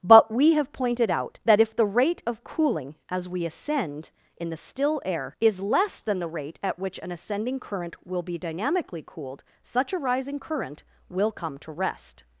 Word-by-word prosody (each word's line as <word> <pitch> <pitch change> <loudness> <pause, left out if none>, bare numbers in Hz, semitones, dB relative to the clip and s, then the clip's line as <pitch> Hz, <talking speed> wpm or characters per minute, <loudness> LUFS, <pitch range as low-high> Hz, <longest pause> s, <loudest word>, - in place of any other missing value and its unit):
But 225 +4 +11
we 285 +8 +6
have 300 -4 0
pointed 240 -4 +1
out - - -2
that 220 -2 +8
if 225 0 +4
the 230 - +5
rate 250 - +2
of 235 0 -4
cooling 155 - -1
as 180 0 -3
we 180 -1 -3
ascend 165 - -1 0.2
in 170 0 -5
the 165 - -5
still 285 - 0
air 185 -3 -3
is 220 -4 +4
less 375 - +2
than 205 -4 -1
the 170 -2 -3
rate 155 -1 -7
at 190 - -2
which 190 0 -4
an 180 - -7
ascending 210 +9 -1
current 180 -8 -6
will 180 0 -4
be 175 0 -5
dynamically 180 - -2
cooled, 135 -4 -10 0.2
such 255 +7 0
a 370 - 0
rising 265 +1 -1
current 275 - -5 0.2
will 200 +4 0
come 160 -9 -7
to 155 - -10
rest. 185 +5 -4
205 Hz, 195 wpm, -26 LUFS, 170-255 Hz, 0.2 s, But